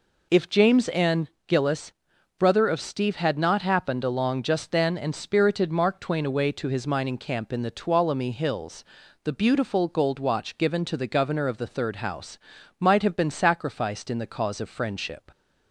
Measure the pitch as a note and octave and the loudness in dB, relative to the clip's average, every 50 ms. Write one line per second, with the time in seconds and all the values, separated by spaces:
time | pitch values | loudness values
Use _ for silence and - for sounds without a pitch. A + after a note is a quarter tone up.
0 | _ _ _ _ _ _ F3 F3+ - _ - G3+ G#3 A3+ B3 B3+ A3+ - - F3 | _ _ _ _ _ _ 4 4 4 _ 4 4 6 6 6 4 2 2 0 2
1 | F3 E3+ E3 E3 D#3+ - _ _ _ _ F3 D3+ C#3 C#3+ D#3 - - - _ _ | 2 2 2 0 -2 -4 _ _ _ _ 2 2 2 2 -2 -4 -8 -18 _ _
2 | _ _ _ _ _ _ _ _ F#3 F#3 F#3+ G#3+ A3 G#3 E3 - - - - - | _ _ _ _ _ _ _ _ 2 4 4 4 2 2 0 -2 -4 -10 -4 -2
3 | G#3 G#3 G3 - E3+ D#3+ D3 D3 E3 E3+ G3 G#3 F3+ F#3 F#3+ F3+ - - B2+ B2+ | -2 -2 -2 0 -2 0 0 2 0 0 0 0 0 0 0 0 0 -2 -4 -2
4 | B2+ B2+ B2 B2+ B2+ B2+ B2+ C3 A#2+ - D#3 D#3 - _ - E3 E3 E3 F3+ E3+ | -2 -2 -2 0 0 0 -2 -2 0 -2 -2 -2 -2 _ 0 0 0 0 -2 -2
5 | - D#3 D3 - - _ - G3+ G3+ G#3 G3+ - F#3+ D#3+ D#3+ E3+ E3+ F#3+ F#3+ _ | -4 -6 -6 -6 -6 _ 2 4 4 4 4 2 -2 0 2 0 0 0 0 _
6 | - - E3+ D#3+ D3+ C#3 C3 C#3+ C#3+ C#3+ C#3+ - - C#3 C3+ C3 B2 D3 C#3+ C3+ | -6 -4 -2 -2 0 0 0 0 0 0 -2 -2 -4 -2 -2 -2 -2 -2 -2 0
7 | C3 C3+ B2+ B2 - - C3+ A2+ A2 _ B2 A#2+ A#2+ A#2 _ - - F3 E3 E3+ | -2 -2 -6 -6 -6 -6 -4 -4 -4 _ -4 -4 -4 -6 _ -8 -2 0 2 2
8 | F3 E3 C#3+ C3 B2+ B2 A#2 - D#3+ D3+ A#2 F#2 D#2+ D#2+ - - _ _ - - | 2 2 0 -2 -2 -4 -4 -2 -4 -4 -4 -4 -8 -12 -14 -18 _ _ -20 -20
9 | - - _ _ _ D#3 C#3 - G#3 A#3 C4+ C4+ B3+ - - F#3+ F3 E3 _ D#3+ | -20 -20 _ _ _ -8 -2 0 2 2 4 2 0 0 0 0 0 0 _ 0
10 | D3 C#3 C3+ C#3 C3+ C3 A2+ A2 - - - - D#3+ D3+ D#3+ E3+ F3 - - B2+ | 0 0 0 -2 0 0 0 0 -4 -8 -4 -2 -2 0 0 -2 -2 -4 -4 -4
11 | C3 A2+ - C#3+ C3+ C3 D3+ D3+ C#3+ C3 A#2 - A#2+ - _ - B2 A2+ G2+ G2 | -4 0 0 0 0 0 -2 -2 -2 -2 -2 -4 -8 -6 _ -4 -4 -4 -4 -4
12 | A2+ G2+ F2 C#2+ - - - _ _ - - - - - _ _ F3+ F#3 G3 G#3 | -6 -6 -6 -8 -12 -16 -20 _ _ -20 -20 -20 -20 -20 _ _ 4 4 4 6
13 | G3+ G#3 F3 - E3 D#3 - - - E3+ E3+ _ - C#3 - - A#2+ G#2 G#2 - | 4 0 0 0 -2 -2 -2 2 2 2 2 _ -4 -10 -4 -4 -4 -4 -4 -8
14 | - - A#2+ A#2 A2+ - - - A2+ G2+ G#2 - A2+ - - - B2 G#2+ G2 F#2+ | -8 -6 -6 -6 -6 -8 -4 -4 -4 -4 -4 -6 -10 -10 -6 -6 -6 -6 -6 -8
15 | - - D2+ - _ - _ _ _ _ _ _ _ _ | -8 -10 -10 -14 _ -20 _ _ _ _ _ _ _ _